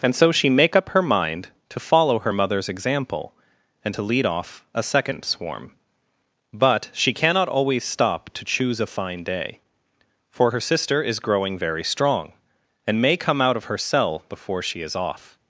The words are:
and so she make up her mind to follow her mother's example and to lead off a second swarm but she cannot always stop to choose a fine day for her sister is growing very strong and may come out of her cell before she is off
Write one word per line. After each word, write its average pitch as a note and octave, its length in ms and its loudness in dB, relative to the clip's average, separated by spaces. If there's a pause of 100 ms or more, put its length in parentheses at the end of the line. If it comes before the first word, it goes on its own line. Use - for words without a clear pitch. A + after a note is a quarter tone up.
and B2 140 2
so E3 160 6
she D3 180 2
make C#3 260 6
up F#3+ 140 -2
her F#3+ 120 4
mind F2+ 480 0 (200)
to - 100 -10
follow D#3 400 4
her G#2+ 140 0
mother's G2 380 0
example A#2 640 -4 (500)
and G#2 100 -4
to A2 80 -4
lead A#2 240 0
off E2+ 380 -4 (100)
a A2+ 80 -2
second - 420 -2
swarm C2+ 480 -8 (800)
but A2 420 2
she - 200 0
cannot F3 340 2
always C3+ 360 0
stop - 460 -2
to - 140 -14
choose B2 360 -2
a G#2+ 60 0
fine F2+ 380 -6
day F2+ 360 -6 (720)
for A#2+ 220 4
her A#2+ 80 -2
sister D3+ 420 -2
is A2+ 180 -4
growing G2 380 0
very E2 260 -4
strong C3 500 0 (520)
and A2 160 0
may D3 140 4
come D3 260 0
out B2+ 140 2
of G#2+ 100 -8
her G#2+ 120 -4
cell G2 520 0
before F#2 320 -6
she E2+ 200 -6
is D#2 140 -8
off - 420 -6 (120)